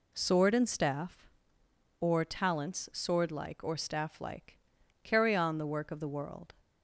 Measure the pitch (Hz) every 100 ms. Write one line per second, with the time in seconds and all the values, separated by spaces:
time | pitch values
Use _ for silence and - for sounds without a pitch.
0 | _ - - 180 196 240 240 - 151 139
1 | 180 - - _ _ _ _ _ _ _
2 | 170 165 160 - 190 160 147 190 - -
3 | - 175 170 151 156 151 - 160 - 151
4 | 156 - - - - _ _ _ _ _
5 | - 220 226 202 165 156 151 151 151 151
6 | 151 143 143 - - - _ _